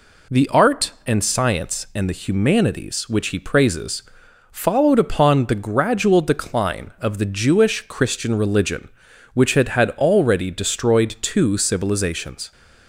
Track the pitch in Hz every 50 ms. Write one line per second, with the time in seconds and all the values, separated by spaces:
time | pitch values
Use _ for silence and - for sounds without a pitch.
0 | _ _ _ _ _ _ 127 127 139 - - 143 196 262 277 - - - - _
1 | _ - 113 104 95 - - - 127 127 101 80 82 - - - - - - 110
2 | 98 92 85 - - - 95 98 101 135 190 233 202 120 87 - - 50 - -
3 | - - 110 104 - - - 87 - - - 143 139 117 85 76 52 - - -
4 | - - - - - - _ _ _ _ - - - 165 196 262 294 294 277 233
5 | 180 - - - 147 147 143 143 123 110 120 104 98 107 104 127 156 220 254 202
6 | - 208 185 180 156 147 143 - - - - 120 101 90 - - - - - _
7 | - 110 104 98 107 98 98 101 113 135 165 208 220 220 - - - _ - -
8 | 131 120 - - - 113 113 107 107 101 101 104 98 - 85 - - - _ _
9 | _ _ - - - _ _ 123 131 - - 147 123 - - 123 117 104 - -
10 | 135 160 202 214 156 120 101 87 92 92 90 - 98 - - - - 120 113 113
11 | 113 110 - - - - - 214 160 107 101 101 - - 104 90 92 98 104 101
12 | 101 87 80 - - 69 64 - - - _ _ _ _ _ _ _